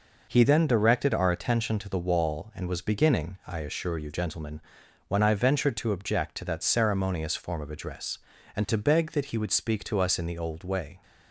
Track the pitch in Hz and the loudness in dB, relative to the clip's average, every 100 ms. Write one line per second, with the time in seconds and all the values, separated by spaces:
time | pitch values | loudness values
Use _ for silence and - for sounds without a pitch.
0 | _ _ _ 123 120 151 156 113 110 120 | _ _ _ 6 6 6 4 4 4 4
1 | 139 92 92 87 - 117 - 107 - 92 | 2 2 2 2 0 0 0 -4 -2 -2
2 | 87 87 80 76 - 95 90 87 - 107 | 0 0 0 -2 -8 -6 -4 -2 -2 2
3 | 156 107 78 90 - 82 73 - 90 82 | 2 2 -2 -10 -8 -6 -6 -6 -4 -4
4 | 76 80 87 82 76 78 - - - _ | -4 -4 -4 -4 -8 -10 -14 -20 -20 _
5 | _ 101 107 104 123 143 143 120 117 95 | _ 2 4 4 2 2 0 -2 -2 -2
6 | - 101 78 - 92 82 - 120 110 98 | -2 -2 -2 -6 -6 -4 0 2 2 2
7 | 95 87 78 - - 82 73 76 - 69 | 0 -2 -4 -6 -4 -6 -6 -8 -8 -10
8 | - - _ - - - 104 110 123 165 | -10 -12 _ -20 -10 -4 0 0 4 2
9 | 160 147 123 113 107 - - 110 - 104 | 2 -4 -2 -4 -2 -2 -2 -4 -2 0
10 | 92 - 85 85 82 80 90 95 76 85 | 0 0 -2 -4 -4 -6 -4 -4 -4 -14
11 | _ _ _ | _ _ _